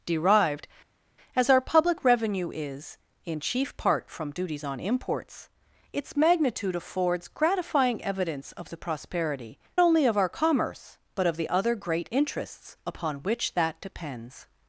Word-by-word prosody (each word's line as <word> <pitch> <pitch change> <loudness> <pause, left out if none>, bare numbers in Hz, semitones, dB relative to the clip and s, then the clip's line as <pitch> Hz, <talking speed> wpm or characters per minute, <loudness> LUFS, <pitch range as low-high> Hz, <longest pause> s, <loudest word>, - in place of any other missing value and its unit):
Derived, 170 -2 +3 0.7
as 250 0 +3
our 260 -1 +7
public 325 +3 +3
revenue 220 -8 +3
is, 145 -1 -8 0.3
in 160 -2 -5
chief 255 - -1
part - - +1
from 155 -3 -6
duties 155 -3 -5
on 135 -3 -5
imports, 245 +9 -3 0.5
its 285 +6 -5
magnitude 290 - +3
affords 180 0 -2
gratifying 310 - +1
evidence 180 -8 -3
of 175 - -12
the 170 - -9
prosperity, 155 -7 -4 0.2
only 325 -5 +6
of 220 -3 +2
our 190 -2 +3
commerce, 320 - -1 0.2
but 185 -3 +1
of 165 -2 +1
the 165 - -3
other 215 +6 +2
great 170 -5 -3
interests 280 +4 -3
upon 150 -4 -5
which 230 +4 -1
that 165 -2 0
depends. 130 -10 -10
185 Hz, 145 wpm, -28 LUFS, 160-255 Hz, 0.7 s, our